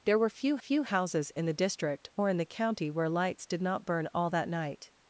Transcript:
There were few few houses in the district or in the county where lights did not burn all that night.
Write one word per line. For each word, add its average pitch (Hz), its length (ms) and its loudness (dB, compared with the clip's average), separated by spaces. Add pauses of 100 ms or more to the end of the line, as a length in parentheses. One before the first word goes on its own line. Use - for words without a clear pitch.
There 208 120 6
were 220 120 4
few 277 280 0
few 277 280 0
houses 180 480 0
in 165 140 -4
the 165 80 0
district 160 640 -2
or 202 140 2
in 185 80 2
the 165 80 0
county 226 440 -2
where 160 180 0
lights 170 380 -2
did 180 160 -2
not 185 240 -2
burn 165 280 0
all 175 180 0
that 170 160 0
night. 165 440 -6 (180)